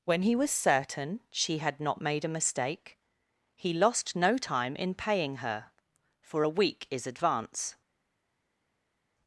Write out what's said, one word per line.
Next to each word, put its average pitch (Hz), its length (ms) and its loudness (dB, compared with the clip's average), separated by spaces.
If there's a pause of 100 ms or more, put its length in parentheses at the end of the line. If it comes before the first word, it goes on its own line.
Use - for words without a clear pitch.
When 175 180 2
he 233 120 6
was 277 160 2
certain 147 680 0 (120)
she - 280 -2
had 143 200 -2
not 147 220 0
made 151 240 -2
a 165 40 -2
mistake 160 680 -4 (640)
he 175 120 0
lost 196 420 2
no 185 240 4
time 131 360 -2
in 185 200 -4
paying 170 420 -2
her 113 280 -6 (540)
for - 240 -2
a 156 60 4
week 165 420 -2
is 127 160 -6
advance. 127 720 -2 (1500)